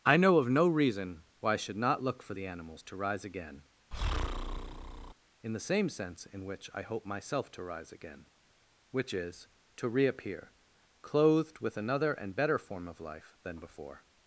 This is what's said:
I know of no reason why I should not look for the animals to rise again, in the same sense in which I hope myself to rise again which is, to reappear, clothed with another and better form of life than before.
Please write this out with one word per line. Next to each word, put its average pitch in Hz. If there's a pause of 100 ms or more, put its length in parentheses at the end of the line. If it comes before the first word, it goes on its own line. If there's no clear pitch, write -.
I 139
know 185
of 123
no 151
reason 98 (160)
why 110
I 107
should 101
not 127
look 127
for 101
the 95
animals 82
to -
rise 101
again, 80 (1800)
in 110
the 110
same 190
sense 90
in 98
which 95
I 98
hope 110
myself 101
to 98
rise 82
again 76 (680)
which 131
is, 87 (260)
to 127
reappear, 120 (500)
clothed 156
with 113
another 139
and 98
better 139
form 90
of 85
life 78
than 87
before. 76 (220)